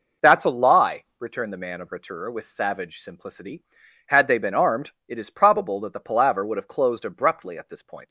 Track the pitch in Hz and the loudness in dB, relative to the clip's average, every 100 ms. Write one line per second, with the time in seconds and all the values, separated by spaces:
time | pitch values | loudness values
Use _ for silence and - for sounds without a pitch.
0 | _ _ 151 170 175 123 127 175 101 78 | _ _ 6 6 2 2 6 6 4 -2
1 | _ _ 120 - 110 92 90 90 87 90 | _ _ -12 -8 -8 -8 -10 -10 -10 -12
2 | - 87 101 117 - - 101 98 87 - | -12 -12 -10 -10 -10 -6 -4 -4 -10 -12
3 | - 85 98 - 95 156 _ _ _ _ | -18 -16 -16 -14 -14 -16 _ _ _ _
4 | _ 143 135 120 104 104 175 117 143 _ | _ 2 4 0 0 0 0 0 -8 _
5 | _ 117 104 - 202 208 180 98 104 98 | _ -12 -12 2 4 4 -2 -6 -6 -12
6 | - 113 135 98 104 101 - - 127 117 | -2 2 2 2 -4 -6 -6 -2 0 0
7 | 107 87 143 160 - 85 - - _ 71 | -10 -2 -2 -2 -12 -14 -14 -20 _ -20
8 | - | -20